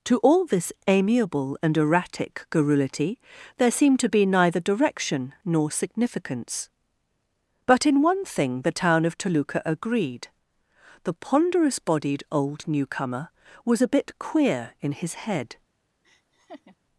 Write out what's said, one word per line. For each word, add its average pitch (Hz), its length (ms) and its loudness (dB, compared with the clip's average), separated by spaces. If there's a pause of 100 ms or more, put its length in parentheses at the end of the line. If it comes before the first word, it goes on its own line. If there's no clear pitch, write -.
To 247 120 2
all 330 280 4
this 185 280 -2 (140)
amiable 190 720 0
and 160 160 2
erratic - 720 -2
garrulity 147 680 0 (380)
there 247 140 4
seemed 269 280 4
to 240 100 0
be 202 160 4
neither 185 340 4
direction 180 760 -2 (120)
nor 160 240 2
significance. - 1000 -6 (960)
But 247 180 4
in 277 160 4
one 370 240 0
thing 131 380 -4
the 170 80 0
town 160 340 2
of 170 100 -2
Toluca 165 480 -2
agreed; 165 640 -6 (760)
the 175 100 -4
ponderous 320 640 0
bodied 143 540 -2
old 143 360 -4
newcomer 139 600 -4 (340)
was 233 160 0
a 247 80 4
bit - 300 -2
"queer" 190 640 -2
in 143 120 -4
his - 360 -10
head. 151 280 -6 (1400)